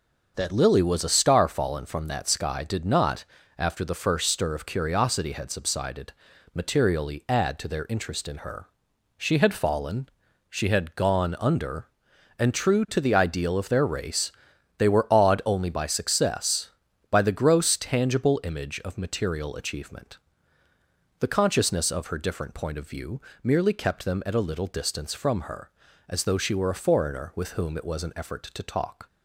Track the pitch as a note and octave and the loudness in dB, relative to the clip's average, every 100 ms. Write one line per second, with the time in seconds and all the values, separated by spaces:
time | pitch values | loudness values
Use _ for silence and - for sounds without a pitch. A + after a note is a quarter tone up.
0 | _ _ _ - F2+ G2+ G3+ D#3+ F2 F2 | _ _ _ -6 -2 4 6 6 4 0
1 | D#2 - - C3+ E2 - C2+ D2 C#2+ D#2+ | 0 2 6 6 4 0 -4 -4 -6 -6
2 | D#2+ C#2+ - - D2+ C2+ E2 F#2+ E2+ D#3 | -4 -6 -2 -2 -2 -4 -4 -4 2 2
3 | D2+ B1 - - _ - E2+ - D#2+ E2+ | 2 -2 -12 -20 _ -4 -4 -2 -6 -2
4 | - E2 - - E2+ D2+ - G2 D#2 F#2 | 0 0 -2 -2 -2 -4 -6 -4 0 0
5 | B2 - E2 C#2 C2 - - - C#2 C2 | 0 0 -4 -6 -10 -6 -4 -4 -6 -10
6 | C2+ _ - - _ - - D3 A2 D#2+ | -14 _ -20 -20 _ -8 0 4 4 2
7 | D2 D2 - B2 D2+ C#2+ D#2 D#2 - A2+ | -2 -6 0 0 0 -4 -6 -6 -4 -4
8 | - - - D2 - G#1+ - _ _ _ | -4 -8 -8 -10 -10 -12 -16 _ _ _
9 | _ _ - D#3 G#3 - D#2 D2+ D2 A2+ | _ _ 0 4 4 4 0 0 -2 -6
10 | C3+ _ _ _ _ - G#2 G#2 E2 - | -6 _ _ _ _ -2 2 2 0 0
11 | F#2+ F#2+ F2 E2+ A#2+ D#3+ C#2 D2+ - _ | 2 4 2 0 0 2 -2 -8 -12 _
12 | _ _ _ - A#2+ - F#3+ G3+ A3 - | _ _ _ 0 0 2 2 4 2 0
13 | C3+ G2+ F2+ F2+ F2 F#2 G2 B2 C3+ D2 | 4 4 4 2 0 0 2 2 2 -2
14 | - - - _ _ _ _ _ G#2 G#2 | -4 -4 -4 _ _ _ _ _ 4 4
15 | - A2+ F#2+ G2 A2 G2 F2+ D#2+ D2+ - | 6 6 6 4 2 0 0 -2 -4 -4
16 | - - B2 - - - - _ _ _ | -2 0 0 0 -2 -4 -6 _ _ _
17 | _ G#2 G#2 F#2+ C3+ E3 - - - B2 | _ 4 4 2 4 4 4 -2 0 0
18 | B2+ B2+ C#3+ C#3 F2 D2+ C#2+ - G2 - | 2 2 2 2 -2 -6 -8 -8 -8 -8
19 | F2 - G2+ D#2 D2 - - D2 C#2+ - | -6 -2 -2 -2 -4 -6 -8 -10 -12 -16
20 | - - _ _ _ _ _ _ _ _ | -18 -20 _ _ _ _ _ _ _ _
21 | _ _ - - G3+ - - F2 - F2 | _ _ -2 2 2 2 2 0 -2 -4
22 | - D#2+ F#2 - D2 - E2 D2 D2 C#2 | -6 -4 -4 -6 -10 -6 -6 -6 -8 -10
23 | B1+ B2 - - A2+ D3+ G3 G#3 - - | -8 -10 -12 -6 0 2 2 0 -2 -2
24 | - F#2 - A2+ F2+ D#2 F#2 D#2+ - - | -4 -2 -2 -2 -2 -4 -4 -4 -6 -6
25 | D2 - C#3+ A2 - - - _ _ _ | -10 -4 -2 -2 -4 -12 -14 _ _ _
26 | - E2+ - F#2+ - G2 F#2 G2 - D3+ | -8 -4 0 0 0 0 0 0 2 2
27 | D2+ C2+ C#2+ - - - E2 D2+ - D#2 | 2 -4 -8 -6 -6 -4 -4 -4 -6 -6
28 | E2+ - - - - - - - - - | -6 -8 -10 -12 -10 -12 -6 -4 -4 -10
29 | - _ | -20 _